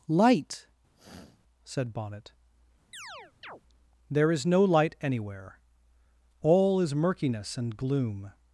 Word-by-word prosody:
"Light!" 185 - +3 1.0
said 125 - -6
Bonnet; 105 - -12 1.8
"there 150 +3 +3
is 160 -5 -2
no 180 +3 +4
light 160 -4 +3
anywhere; 105 - -7 0.8
all 190 +4 +4
is 170 -5 -1
murkiness 145 - -2
and 120 -4 -7
gloom. 120 -7 -4
140 Hz, 90 wpm, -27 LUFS, 110-170 Hz, 1.8 s, no